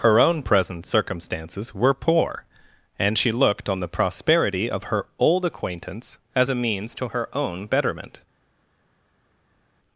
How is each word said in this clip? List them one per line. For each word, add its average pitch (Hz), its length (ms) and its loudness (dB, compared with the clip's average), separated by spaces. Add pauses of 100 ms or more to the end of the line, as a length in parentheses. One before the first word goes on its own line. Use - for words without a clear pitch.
Her 113 180 6
own 156 220 4
present 92 460 0
circumstances 90 880 -4
were 123 180 4
poor 156 520 0 (520)
and 104 220 2
she 117 120 2
looked 113 380 2
on 95 120 0
the 90 60 -4
prosperity 107 840 0
of 95 160 -4
her 104 200 -2 (140)
old 175 260 2
acquaintance 90 720 -6 (180)
as 127 140 4
a 131 80 0
means 113 400 -2
to 123 140 -6
her 120 260 -4
own 101 320 -4
betterment. 104 540 -2 (1700)